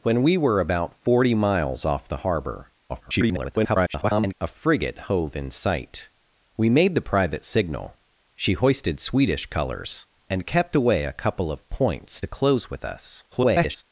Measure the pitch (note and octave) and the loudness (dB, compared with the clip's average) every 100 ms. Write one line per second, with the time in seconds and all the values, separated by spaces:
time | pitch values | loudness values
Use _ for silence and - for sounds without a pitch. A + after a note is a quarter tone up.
0 | A#2 A#2 C#3 F#3 C#3+ G2+ E2 F2 E2+ _ | 2 4 4 4 4 2 2 0 -2 _
1 | - B2 B2+ A2 G#2 F#2+ D2 B1 D#2 C#2+ | 2 4 4 4 2 2 0 -2 -2 -2
2 | - C#2+ F#2+ D#2+ C2+ G#1 - _ _ C#2 | -4 -6 -2 -2 -4 -10 -16 _ _ -12
3 | - - A2+ F#2 C2+ - G#2+ G2 F2+ D2+ | -4 0 0 0 -4 -2 0 2 0 0
4 | G2+ G#2 G2+ - E2+ - D#3 C#3 C2+ - | 0 0 -2 -4 -8 -4 0 0 -2 -6
5 | - F#2+ D#2 D2 C2+ - G#2 D#2 - - | -2 -2 -2 -6 -8 -4 -2 -2 -4 -14
6 | - _ _ _ _ - A2+ C3 F#3+ D#3 | -14 _ _ _ _ 0 4 4 4 0
7 | - G2 F2+ D2+ - A2+ F2 C2 G1+ - | 0 0 0 -2 0 0 0 -4 -10 -16
8 | _ _ _ - - F#2 C3 C3 - D2 | _ _ _ -4 -2 2 2 2 -2 -2
9 | - C3 B2+ C#2+ - - C2+ G1+ - - | 0 2 2 0 -4 -4 -4 -6 -6 -8
10 | - _ _ F#2+ - F3 F3 D3+ A#2+ F#2 | -10 _ _ -6 -2 -2 0 2 2 2
11 | C#2+ - A2 - E2 D2 _ - B2+ C2+ | -2 -4 -4 -2 -4 -4 _ -2 -2 -2
12 | - - - - C#3 C3 - - - F2+ | -4 -4 -4 -2 2 2 -2 -8 -10 -10
13 | - - _ - B2 F2 E2+ - - | -10 -10 _ 0 2 4 0 -4 -10